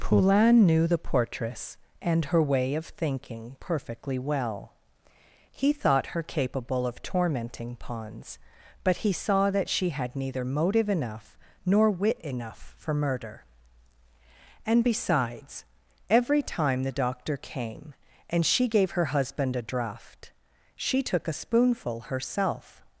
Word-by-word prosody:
Poulain 210 Hz, -, +7 dB
knew 165 Hz, -1 st, +5 dB
the 170 Hz, 0 st, +3 dB
portress 120 Hz, -4 st, -3 dB, 0.2 s
and 165 Hz, -2 st, +1 dB
her 165 Hz, +3 st, +3 dB
way 135 Hz, -1 st, +1 dB
of 160 Hz, +1 st, -3 dB
thinking 130 Hz, -7 st, -6 dB
perfectly 135 Hz, -4 st, -4 dB
well; 125 Hz, -7 st, -3 dB, 0.8 s
he 280 Hz, +2 st, +2 dB
thought 140 Hz, -, +2 dB
her 170 Hz, -, -4 dB
capable 130 Hz, -4 st, -2 dB
of 125 Hz, -1 st, -6 dB
tormenting 120 Hz, -9 st, -2 dB
Pons, 115 Hz, -1 st, -10 dB, 0.5 s
but 185 Hz, -1 st, +3 dB
he 210 Hz, -3 st, 0 dB
saw 195 Hz, +2 st, +2 dB
that 195 Hz, -1 st, 0 dB
she 180 Hz, -2 st, +1 dB
had 125 Hz, -4 st, -4 dB
neither 135 Hz, -2 st, -4 dB
motive 175 Hz, -, +1 dB
enough 115 Hz, -, -4 dB, 0.3 s
nor 210 Hz, +4 st, +5 dB
wit 205 Hz, +2 st, 0 dB
enough 125 Hz, -7 st, -8 dB
for 155 Hz, -, -4 dB
murder; 130 Hz, -7 st, -3 dB, 1.2 s
and 230 Hz, +1 st, +4 dB
besides 150 Hz, -, -1 dB, 0.5 s
every 245 Hz, +6 st, +5 dB
time 140 Hz, -, -1 dB
the 135 Hz, -, -2 dB
doctor 130 Hz, +2 st, -2 dB
came 135 Hz, +3 st, -8 dB, 0.4 s
and 170 Hz, -1 st, +1 dB
she 250 Hz, +8 st, +4 dB
gave 205 Hz, -6 st, +3 dB
her 175 Hz, -2 st, +1 dB
husband 135 Hz, -2 st, -1 dB
a 125 Hz, -, -1 dB
draught, 115 Hz, -2 st, -7 dB, 0.4 s
she 265 Hz, -, +1 dB
took 180 Hz, -, -2 dB
a -, -, -2 dB
spoonful 230 Hz, -, +1 dB
herself. 140 Hz, -, -4 dB
145 Hz, 135 wpm, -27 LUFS, 125-185 Hz, 1.2 s, Poulain